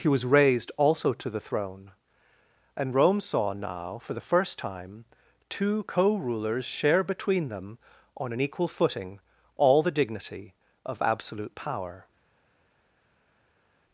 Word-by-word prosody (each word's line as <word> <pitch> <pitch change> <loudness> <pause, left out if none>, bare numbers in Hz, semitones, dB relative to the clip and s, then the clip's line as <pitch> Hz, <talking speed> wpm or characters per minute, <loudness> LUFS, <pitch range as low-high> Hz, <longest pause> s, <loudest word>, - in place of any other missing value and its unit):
He 170 - 0
was 135 -4 +3
raised 135 -3 +5
also 150 +2 +3
to 130 - -7
the 110 -2 -6
throne, 95 -1 -6 0.8
and 130 -2 -3
Rome 185 +9 +5
saw 105 - -1
now, 95 0 -8
for - - -7
the - - -10
first 180 +2 +2
time, 95 +4 -10 0.4
two 205 +2 -1
co 195 +4 +3
rulers 120 - -3
share 155 +9 +3
between 190 - -1
them 100 +1 -10 0.4
on 120 - -6
an 115 - -5
equal 140 +5 -1
footing 100 - -2 0.4
all 145 +1 +7
the 155 -1 -1
dignity 115 -8 -3 0.3
of - - -5
absolute 110 -1 -3
power. 90 -1 -8
125 Hz, 135 wpm, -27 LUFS, 100-160 Hz, 0.8 s, all